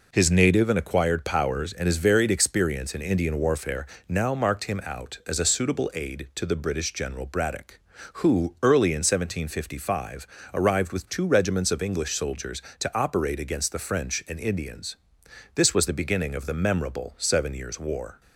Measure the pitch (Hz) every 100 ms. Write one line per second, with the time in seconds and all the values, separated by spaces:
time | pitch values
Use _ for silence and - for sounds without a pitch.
0 | _ - 85 90 92 98 110 104 - 110
1 | 85 85 - 82 69 65 76 - 87 80
2 | 95 107 117 95 - 104 85 67 65 76
3 | 78 95 82 76 80 78 73 67 69 -
4 | - 90 120 135 110 104 - 98 78 64
5 | 64 - - - 85 - 127 143 - 82
6 | 71 65 67 - 85 82 78 76 80 -
7 | 67 64 67 87 80 - - - _ -
8 | - - 170 98 85 - 123 147 95 76
9 | 76 95 87 90 78 80 - - - 90
10 | 55 65 - - - 92 98 98 92 92
11 | - - 185 113 95 95 90 98 98 90
12 | 76 - 73 65 65 60 - - - 110
13 | 139 92 73 73 69 73 - - - 92
14 | 64 - - 82 113 95 67 57 - -
15 | _ _ - - - - 170 95 87 78
16 | 82 98 78 69 67 80 101 92 69 67
17 | 64 - - 82 73 65 60 - 78 69
18 | 58 - _